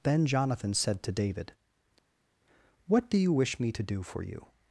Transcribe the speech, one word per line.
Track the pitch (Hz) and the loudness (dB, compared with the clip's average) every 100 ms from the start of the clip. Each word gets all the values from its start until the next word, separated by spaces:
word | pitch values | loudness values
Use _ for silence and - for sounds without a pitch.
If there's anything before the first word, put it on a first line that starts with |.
Then | 143 156 | 2 2
Jonathan | 151 135 135 123 101 | 2 2 0 -2 -2
said | 101 - 101 | -2 -2 -2
to | - | -4
David, | 92 101 95 82 - _ _ _ _ _ _ _ _ _ _ _ _ - | -2 -2 -4 -10 -16 _ _ _ _ _ _ _ _ _ _ _ _ 2
"What | 226 240 | 2 4
do | 202 | 2
you | 185 | 4
wish | 143 131 - | 4 2 0
me | 120 | -4
to | 113 | -2
do | 104 98 | -4 -4
for | 92 92 | -4 -8
you?" | 98 - - _ _ | -8 -10 -16 _ _